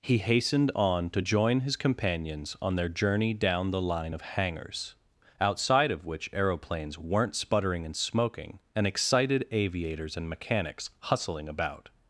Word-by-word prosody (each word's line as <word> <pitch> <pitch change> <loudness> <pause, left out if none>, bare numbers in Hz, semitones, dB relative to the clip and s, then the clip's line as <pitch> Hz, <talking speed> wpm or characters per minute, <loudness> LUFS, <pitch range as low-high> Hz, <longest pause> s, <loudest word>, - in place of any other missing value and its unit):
He 125 -3 +4
hastened 120 +6 +3
on 90 -4 +2
to 95 - 0
join 110 +6 +3
his 135 +1 0
companions 85 - -2
on 95 -1 -1
their 85 -1 0
journey 105 +5 +1
down 95 -3 +1
the 95 0 -1
line 85 -3 -2
of 80 - -8
hangars, 90 -5 -4 0.5
outside 130 +9 +4
of - - -4
which 80 -2 -7
aeroplanes 85 -5 -2
weren't 100 +9 0
sputtering 95 -6 0
and 80 - -9
smoking, 115 -4 -1 0.2
and 105 -1 +3
excited 130 +6 +3
aviators 85 -6 -2
and 85 -1 -5
mechanics 80 - -3
hustling 75 -1 -2
about. 75 - -5
95 Hz, 150 wpm, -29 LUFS, 85-110 Hz, 0.5 s, He